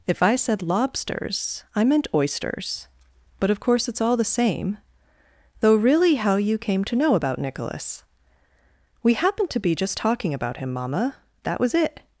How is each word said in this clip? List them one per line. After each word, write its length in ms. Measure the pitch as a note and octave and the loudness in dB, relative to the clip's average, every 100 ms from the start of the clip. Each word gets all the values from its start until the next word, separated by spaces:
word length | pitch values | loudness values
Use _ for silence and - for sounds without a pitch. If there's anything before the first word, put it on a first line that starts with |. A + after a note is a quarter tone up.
| - | -2
If 160 | F3 | 2
I 120 | F#3 | 2
said 280 | B3+ - G#3 | 2 0 -2
lobsters, 1000 | E3 F#3+ C4 - - - - - - - _ | 0 0 0 -4 -6 -6 -6 -6 -8 -10 _
I 80 | G#3 | 0
meant 240 | A#3 D4+ - | 4 2 2
oysters, 760 | D#3 C#3+ - - - - - - _ _ _ _ _ | 0 0 -2 -6 -6 -8 -10 -12 _ _ _ _ _
but 120 | F#3+ | 0
of 80 | G#3 | 0
course 280 | - A#3+ - | 2 0 0
it's 140 | - | -2
all 160 | A3+ B3 | 0 2
the 80 | |
same, 520 | A3 - A#3 D3+ F3 G#3 _ _ _ _ _ _ _ - | 0 2 0 0 -4 -6 _ _ _ _ _ _ _ 0
though 160 | A3 | 4
really 400 | A3 A3+ D#4 F4 | 6 6 4 4
how 220 | C4+ G#3 G3 | 4 2 2
you 200 | G#3 A3 | 2 0
came 260 | - F#3+ | 0 0
to 100 | G3 | 0
know 180 | A#3 D#4 | 0 2
about 240 | F#3+ C3+ C3 | 2 0 -2
Nicholas' 640 | C#3 - A#2+ - - - _ _ _ _ _ _ _ _ _ _ | -4 -4 -8 -6 -10 -14 _ _ _ _ _ _ _ _ _ _
'We 100 | A#3 | 0
happened 380 | A#3 F4+ G#4 F#4+ | 2 0 0 -2
to 80 | A3 | 0
be 160 | F#3 | -2
just 220 | E3 F#3+ - | -2 -4 -2
talking 360 | A3 A#3 E3 | -2 -2 -4
about 240 | C#3 A#2+ - | -4 -4 -4
him, 160 | C3 | -6
mama; 440 | B2+ B2+ D3 C4 - _ _ | -4 -4 -2 -2 -6 _ _
that 160 | - E3+ | -6 -2
was 160 | A#3+ | 0
it. 260 | E4 E4 - _ _ | 0 -2 -4 _ _